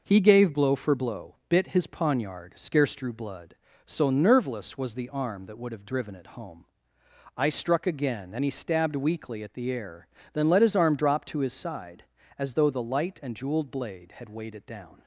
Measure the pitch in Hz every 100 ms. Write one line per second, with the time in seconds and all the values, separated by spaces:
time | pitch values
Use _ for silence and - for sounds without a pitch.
0 | _ 202 190 196 196 143 139 135 - 131
1 | 123 98 80 _ _ 175 185 185 - -
2 | 160 131 101 90 90 - - 151 143 -
3 | 127 113 107 92 85 - _ _ - -
4 | 143 135 180 254 160 110 - - 131 110
5 | 123 139 127 101 95 110 120 110 101 131
6 | 104 95 82 - 104 85 - _ _ _
7 | _ _ - - 147 - - 170 190 147
8 | 139 113 92 110 139 - - 160 160 147
9 | 143 170 - 107 107 - 123 123 98 85
10 | - _ - 151 156 185 226 202 165 143
11 | 147 147 - 156 135 - 170 143 87 90
12 | _ _ _ - 139 143 151 131 117 135
13 | 175 - 131 110 135 156 143 135 120 92
14 | 85 - 117 110 110 104 - 110 - -